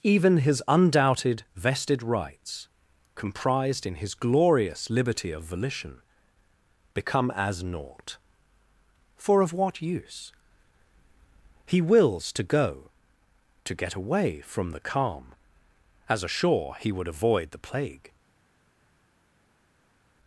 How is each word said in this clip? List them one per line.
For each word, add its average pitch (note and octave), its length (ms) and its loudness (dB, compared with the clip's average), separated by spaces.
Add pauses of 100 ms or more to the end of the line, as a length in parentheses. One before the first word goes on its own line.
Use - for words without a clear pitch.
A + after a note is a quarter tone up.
Even F#3+ 340 6
his C#3 300 2
undoubted C#3 760 4 (120)
vested C3 460 0
rights, A2 680 -6 (460)
comprised C3 720 -2
in F#2 100 -6
his F#2+ 200 -8
glorious B2+ 720 2
liberty A#2 420 -2
of D#2+ 120 -8
volition, E2 540 -8 (1000)
become B2+ 400 0
as G2 260 -2
naught. E2+ 560 -10 (1000)
For G3 280 4
of E3 100 -2
what F#3 260 -4
use? - 520 -8 (1400)
He F3+ 140 4
wills E3 500 4
to - 100 -6
go: F#2+ 480 -2 (760)
to F#2 120 -8
get F2 180 -6
away G#2 500 -2
from F2 280 -4
the D#2 100 -10
calm: E2 540 -6 (760)
as G#2+ 160 0
ashore F2 560 -2
he G#2+ 140 -2
would F2+ 160 -6
avoid E2 420 0
the - 60 -18
plague. - 560 -10 (2250)